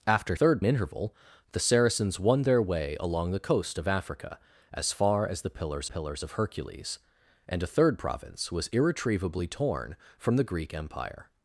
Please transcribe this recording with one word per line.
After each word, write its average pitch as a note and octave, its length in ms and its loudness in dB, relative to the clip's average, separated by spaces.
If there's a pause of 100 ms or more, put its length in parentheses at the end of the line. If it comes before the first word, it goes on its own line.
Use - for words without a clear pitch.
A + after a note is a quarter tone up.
After G#2+ 280 2
third D3 340 4
interval, G#2+ 500 0 (380)
the - 80 -2
Saracens A#2 580 4
won A#2+ 240 4
their B2+ 180 6
way D#2+ 380 -2
along E2+ 320 0
the F#2+ 100 -2
coast - 380 -2
of E2 80 -4
Africa, - 520 -4 (360)
as - 180 -4
far G#2 360 2
as F2+ 140 -6
the F#2 80 -4
Pillars D2 400 -6
Pillars D2+ 400 -6
of D#2 80 -10
Hercules, - 680 -6 (480)
and F2 160 -2
a E2 40 -4
third D3 300 4
province - 540 -6
was E2+ 160 -2
irretrievably G2 800 0
torn D2+ 480 -4 (220)
from A#2+ 180 2
the C3+ 80 4
Greek E2+ 300 -4
empire. D2 560 -8 (140)